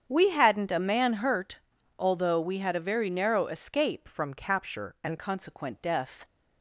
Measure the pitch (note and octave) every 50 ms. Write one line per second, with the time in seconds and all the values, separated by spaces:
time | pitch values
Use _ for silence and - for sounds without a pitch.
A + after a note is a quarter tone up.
0 | _ _ B3 D#4+ F#4 G4+ E4+ D4 C4 A3+ G3+ G#3 G3+ F#3 F#3+ E3+ F#3 G3 G#3 A#3+
1 | B3+ B3 A#3 G3 A3 C#4 A#3+ F#3 F#3 - - - _ _ _ _ _ _ _ -
2 | F3+ F#3 F#3 E3+ F3+ F3 E3+ E3 D#3+ F3 F#3+ F#3+ G3 F#3+ F3 F3 E3 F#3+ G#3+ A#3+
3 | A3 F#3+ F3+ F3+ F#3+ A3 A3+ G3+ E3+ - D#3+ - - - - C#4 D#4 C4+ E3 -
4 | _ - - - D3+ C#3+ C3+ - - - G3 F#3 - - - G#2+ G2+ F#2 - _
5 | - C#3+ E3 D3+ - G3+ G3 F#3 - - _ - D#3 C3 G#2+ - - F3 E3+ C#3+
6 | B2+ - - - - _ _ _ _ _ _ _